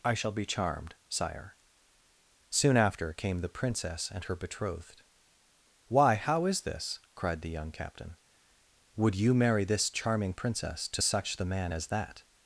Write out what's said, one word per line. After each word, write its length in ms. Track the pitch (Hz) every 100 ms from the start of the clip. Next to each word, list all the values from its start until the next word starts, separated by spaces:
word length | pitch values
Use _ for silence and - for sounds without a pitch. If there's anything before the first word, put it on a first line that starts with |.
"I 100 | 123
shall 160 | 110 110
be 140 | 104
charmed, 500 | 101 - 90 73 85 - _
sire." 480 | - 82 80 101 - _ _ _ _ _ _ _ _ _
Soon 260 | - 147
after 380 | 123 104 - 82
came 260 | - 101 90
the 100 | 87
Princess 600 | - 131 117 87 85 -
and 120 | 98
her 120 | -
betrothed. 680 | 90 90 - 104 82 - - _ _ _ _ _ _ _ _ _
"Why, 280 | 123 143
how 300 | 104 - 160
is 160 | 180 190
this?" 380 | - - - - _
cried 260 | - 90 80
the 80 | 82
young 220 | 80 78
captain; 460 | - - - - - _ _ _ _ _ _ _
"would 200 | - 110
you 180 | 95 113
marry 300 | 127 120 107
this 260 | 98 107 -
charming 440 | - 113 110 98
princess 540 | 92 123 113 85 76 -
to 120 | -
such 380 | - 104 - -
the 80 |
man 280 | 92 95 90
as 160 | 82 -
that?" 380 | 107 - - _ _